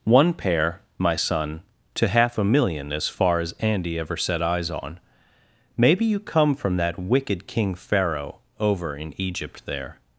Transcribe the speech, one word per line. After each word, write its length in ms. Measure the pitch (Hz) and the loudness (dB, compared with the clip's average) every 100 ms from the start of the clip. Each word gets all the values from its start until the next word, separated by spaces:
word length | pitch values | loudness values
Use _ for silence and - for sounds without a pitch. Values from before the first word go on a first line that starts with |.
One 280 | 110 123 170 | 6 6 6
pair, 480 | 175 95 82 80 85 _ _ | 2 0 0 0 -4 _ _
my 180 | 87 | 0
son, 480 | 80 - 82 76 78 - _ _ - | 0 -2 -2 -4 -8 -12 _ _ -2
to 120 | 104 | 2
half 300 | 117 120 - | 2 2 0
a 60 | |
million, 500 | 98 135 110 76 71 | 2 4 2 -2 -4
as 160 | 76 - | -4 -4
far 300 | - 92 85 | 0 2 2
as 120 | 85 - | -2 -2
Andy 400 | 110 104 85 82 | -2 0 -2 -4
ever 160 | 80 85 | -4 -4
set 260 | - 85 | -4 -2
eyes 300 | 85 87 85 | 0 -2 -4
on. 280 | 80 69 85 _ _ _ _ _ _ _ - | -6 -8 -12 _ _ _ _ _ _ _ 2
Maybe 300 | 123 185 226 | 2 4 0
you 140 | 202 | -2
come 360 | - 160 151 139 | 0 2 2 2
from 220 | 98 90 | 0 0
that 220 | 85 87 | -2 -4
wicked 480 | 92 131 131 92 - | 0 0 0 -6 -2
King 280 | - 101 90 | -2 -2 -4
Pharaoh 640 | - 101 90 76 71 - _ _ | 0 0 2 -2 -6 -12 _ _
over 360 | 107 95 82 71 | 0 0 -4 -6
in 180 | 78 - | -8 -6
Egypt 480 | 92 87 73 - - | -6 -6 -8 -10 -8
there. 340 | 71 67 - _ | -8 -8 -14 _